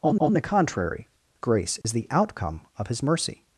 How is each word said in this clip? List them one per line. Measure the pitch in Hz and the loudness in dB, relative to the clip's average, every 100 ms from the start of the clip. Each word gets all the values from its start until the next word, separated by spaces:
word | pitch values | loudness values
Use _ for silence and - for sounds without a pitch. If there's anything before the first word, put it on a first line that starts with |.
On | 156 143 | 2 2
on | 151 | 4
the | 107 | 2
contrary, | - 202 156 - 87 - - _ _ _ | 2 2 2 0 -4 -4 -12 _ _ _
Grace | - 110 87 - | 2 2 2 -2
is | 107 | -2
the | 113 110 | -2 0
outcome | 156 208 - 85 80 - - | 0 0 -2 -6 -6 -12 -10
of | 101 | -6
His | 117 | -2
mercy. | 139 165 - - _ | 0 0 -2 -10 _